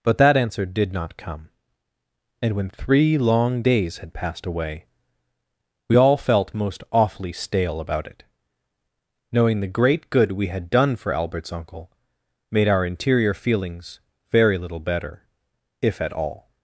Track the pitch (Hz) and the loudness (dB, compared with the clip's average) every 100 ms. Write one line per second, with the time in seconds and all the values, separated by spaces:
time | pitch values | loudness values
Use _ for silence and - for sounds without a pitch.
0 | 117 113 139 135 117 - 95 95 98 92 | 0 4 4 4 0 -4 -4 0 0 0
1 | 82 - - 78 80 _ _ _ _ _ | -6 -10 -12 -12 -14 _ _ _ _ _
2 | _ _ _ _ 117 101 95 - - 135 | _ _ _ _ -4 -2 -4 -6 2 4
3 | 156 156 117 113 120 123 117 120 87 - | 4 2 2 4 2 2 2 2 0 -6
4 | 82 - 87 - 92 85 80 78 _ _ | -12 -6 -6 -6 -6 -4 -6 -8 _ _
5 | _ _ _ _ _ _ _ _ _ 120 | _ _ _ _ _ _ _ _ _ 4
6 | 131 143 - 107 95 107 101 - - 117 | 6 2 2 0 0 -4 -6 -6 -2 2
7 | 107 - 90 85 - 98 87 78 76 78 | 2 -2 -10 -10 -4 -2 -2 -4 -4 -6
8 | - - - _ _ _ _ _ _ _ | -6 -18 -20 _ _ _ _ _ _ _
9 | _ _ _ 120 117 107 95 98 127 156 | _ _ _ 2 2 2 -2 2 2 2
10 | _ 131 104 95 98 95 87 120 139 113 | _ 2 2 0 -4 -4 0 2 2 -2
11 | 101 80 82 82 - 85 82 82 90 _ | -4 -4 -4 -8 -8 -12 -12 -16 -18 _
12 | _ _ _ _ _ 110 104 95 90 87 | _ _ _ _ _ 0 2 2 0 -4
13 | 135 127 107 98 123 110 90 85 - - | 0 2 2 -2 -2 -2 -2 -10 -16 -20
14 | _ _ _ 113 110 95 87 85 80 87 | _ _ _ 4 4 2 -4 -6 -4 -4
15 | 76 78 _ _ _ _ _ _ 117 - | -4 -14 _ _ _ _ _ _ -2 -2
16 | 80 - 78 - _ _ | -6 -4 -6 -8 _ _